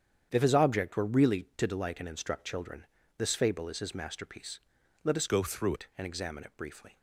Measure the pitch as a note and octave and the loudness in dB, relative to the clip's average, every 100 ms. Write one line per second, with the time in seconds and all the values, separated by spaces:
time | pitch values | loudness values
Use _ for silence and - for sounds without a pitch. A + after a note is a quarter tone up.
0 | _ _ _ A#2+ C3+ C#3 D3+ G#2+ F2+ - | _ _ _ 4 6 8 6 4 -2 -2
1 | G#2 B2+ C#3 G2 F2+ - A2 G2 F2+ E2+ | 2 6 6 4 -4 -2 -2 0 -4 -6
2 | F2 D#2+ - E2 - F2+ F2 - - _ | -10 -8 -4 -6 -4 -6 -6 -14 -18 _
3 | _ - A2+ - A#2 F2+ E2 D#2+ G2+ F#2+ | _ -6 -4 2 2 2 -6 -6 -8 -6
4 | D#2 - - - - - _ _ _ _ | -8 -10 -14 -14 -16 -16 _ _ _ _
5 | D#3 D#3 - G2+ F#2+ - G#2 D#2 - - | -2 -2 2 0 0 -2 -2 -2 -8 -10
6 | F#2+ E2+ F2 D2 C#2 - D2+ - - _ | -8 -6 -8 -8 -14 -10 -10 -10 -20 _